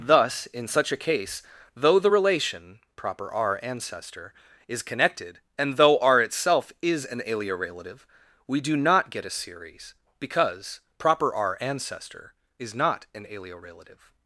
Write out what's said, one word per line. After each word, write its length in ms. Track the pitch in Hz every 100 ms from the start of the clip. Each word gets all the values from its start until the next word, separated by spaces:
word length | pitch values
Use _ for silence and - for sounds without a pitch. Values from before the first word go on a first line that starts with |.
Thus 440 | 117 151 120 - -
in 200 | 120 117
such 240 | 151 143
a 60 | 143
case, 460 | - 113 98 - - - -
though 240 | - 147 190
the 100 | 202
relation" 720 | 202 190 170 - 87 87 95 _
proper 340 | - 104 95 98
R 260 | 104 110 98
ancestor" 720 | 120 123 - 87 - 90 87 _ _ _ -
is 120 | 120
connected, 600 | - 120 170 - 87 87 _ -
and 180 | 143
though 240 | 135 147 147
R 220 | 131 127
itself 500 | 110 - 180 160 - -
is 240 | 170 165
an 160 | 131 120 110
aliorelative, 800 | 110 101 92 87 87 87 - _ _ _ _ -
we 140 | 139
do 160 | 139 151
not 320 | 147 185 -
get 160 | 110
a 40 | 95
series 680 | - - 87 82 76 - _ _ _
because" 580 | 139 170 135 90 - - _ _
proper 340 | 160 160 143
R 240 | 107 98 95
ancestor" 760 | 123 139 - 85 - - - _ _ _
is 160 | 120
not 320 | 110 160 117 -
an 100 | 107
aliorelative. 840 | 104 104 92 87 87 85 - - _ _